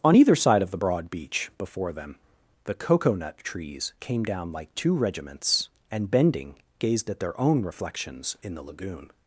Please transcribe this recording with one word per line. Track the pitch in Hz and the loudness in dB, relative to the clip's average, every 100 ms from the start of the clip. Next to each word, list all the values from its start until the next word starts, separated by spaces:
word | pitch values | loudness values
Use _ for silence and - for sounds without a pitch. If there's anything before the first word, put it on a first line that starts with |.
On | 151 | 8
either | 208 285 160 | 8 8 6
side | 135 104 | 6 4
of | 92 | 2
the | 90 | -2
broad | 92 87 85 | -2 -2 -4
beach | 87 73 - - _ | -10 -6 -8 -8 _
before | 98 - 90 | -10 -6 -6
them | 76 73 69 _ _ _ _ | -6 -12 -16 _ _ _ _
the | - | -10
cocoa | 101 - 170 139 | -8 2 4 4
nut | 95 78 - | 0 -6 -10
trees | - 92 78 69 - _ | -12 -10 -10 -10 -12 _
came | - 120 | -6 -2
down | 107 95 87 | -2 -4 -6
like | 80 78 - | -10 -10 -2
two | 165 | 0
regiments, | 175 110 80 71 69 - - - _ _ | 2 0 -2 -12 -8 -2 -2 -4 _ _
and | 107 101 | -6 2
bending | 123 165 101 67 - _ _ | 4 4 2 -8 -16 _ _
gazed | 113 113 - | 0 0 -2
at | 101 | -6
their | 87 - | -6 0
own | 135 151 | 2 2
reflections | 92 - 85 - - 64 60 - | -2 -8 -10 -8 -12 -10 -12 -10
in | 101 | -10
the | 76 | -10
lagoon. | 71 - 95 82 - _ | -12 -10 -10 -10 -14 _